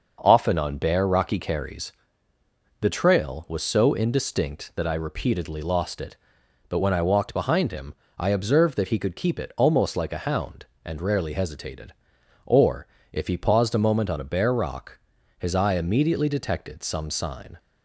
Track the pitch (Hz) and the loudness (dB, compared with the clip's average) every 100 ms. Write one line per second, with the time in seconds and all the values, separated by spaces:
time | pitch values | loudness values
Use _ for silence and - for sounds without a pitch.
0 | _ - 90 117 - 85 73 71 80 87 | _ 0 6 6 6 0 0 -2 0 2
1 | 95 92 95 98 - 78 65 - - _ | 2 2 2 -2 -2 -4 -6 -12 -14 _
2 | _ _ _ _ _ _ _ _ 104 - | _ _ _ _ _ _ _ _ -2 2
3 | 175 175 76 69 - 80 - 107 123 - | 4 4 2 -8 -6 -6 0 4 4 4
4 | 113 117 - - 76 71 - - 82 80 | 0 0 -2 -2 -2 -6 -10 -4 -2 -2
5 | 80 - 127 92 82 78 78 90 85 - | -4 -2 -2 0 -2 -6 0 0 -2 -8
6 | - - _ _ _ _ _ 87 98 90 | -12 -12 _ _ _ _ _ 0 2 2
7 | 87 101 101 98 90 170 175 78 69 - | 2 2 0 -4 0 0 0 -4 -12 -16
8 | _ - 92 101 98 147 165 - 95 110 | _ -4 -2 0 2 4 4 2 0 0
9 | - - 180 151 69 - 135 156 95 90 | -2 -2 -2 -2 -8 2 2 4 0 -2
10 | 80 78 - 135 - 67 - _ - 80 | -4 -4 -4 -4 -6 -12 -20 _ -10 -6
11 | 92 104 80 76 92 73 - 65 58 - | -2 -2 -2 -4 -4 -6 -12 -12 -18 -20
12 | _ _ _ _ - 131 101 - - _ | _ _ _ _ 2 4 4 0 -12 _
13 | _ - - 90 - 107 120 110 107 110 | _ -6 -2 0 4 4 4 2 2 2
14 | 98 76 69 87 113 123 82 65 - - | 0 -4 -4 0 0 0 -2 -6 -14 -20
15 | _ _ _ _ 90 92 101 90 85 113 | _ _ _ _ -2 0 2 0 0 0
16 | 151 165 147 143 - 87 - - - 80 | 0 0 -2 -2 -4 -6 -6 -12 -8 -6
17 | 78 - 80 65 - - _ _ | -6 -6 -6 -8 -14 -20 _ _